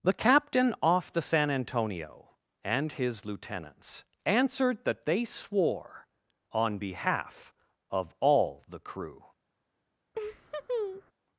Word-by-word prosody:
The 190 - +5
captain 255 0 +5
off 175 +2 +3
the 170 - +1
San 150 0 +3
Antonio 110 - -3 0.3
and 150 +4 0
his 125 -8 -3
lieutenants 105 -1 -9 0.2
answered 255 +1 +2
that - - -1
they 190 +10 +1
swore 200 -5 -2 0.4
on 110 -2 +1
behalf 95 -2 -3 0.4
of 95 -3 -3
all 145 +1 +4
the - - -12
crew. - - -11
150 Hz, 100 wpm, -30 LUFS, -, 0.4 s, The